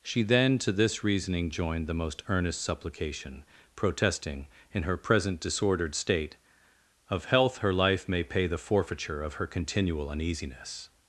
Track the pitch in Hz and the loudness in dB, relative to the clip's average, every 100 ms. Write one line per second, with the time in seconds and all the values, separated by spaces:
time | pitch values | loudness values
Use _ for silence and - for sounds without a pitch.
0 | - 123 107 123 131 131 - 98 110 - | -2 0 4 6 6 4 2 4 2 2
1 | 104 98 85 87 85 - 82 82 80 85 | 0 0 0 0 0 0 -2 0 -2 -2
2 | 80 - - 95 87 - - 82 - - | -2 -6 -2 0 0 -2 -4 -4 -6 -6
3 | 78 71 73 67 - - _ - 101 85 | -6 -6 -12 -14 -18 -20 _ -2 -2 2
4 | 104 - 80 69 69 - - 104 87 87 | 2 2 -6 -8 -12 -18 -6 -4 -2 -4
5 | - 110 95 85 95 - 104 92 82 - | 2 2 2 -4 -4 0 0 2 -2 -4
6 | - 87 76 - _ _ _ _ _ _ | 0 0 -2 -10 _ _ _ _ _ _
7 | _ 95 - 131 131 - 101 92 95 95 | _ -6 2 4 4 2 0 4 4 2
8 | - 87 85 98 90 85 - 104 90 85 | 0 -2 0 0 0 -2 0 0 0 -6
9 | - 76 76 - 95 92 85 104 92 78 | -6 -6 -6 -6 -4 -4 -2 0 0 0
10 | 71 76 82 82 73 64 - - - _ | -4 -4 -4 -4 -8 -12 -14 -14 -16 _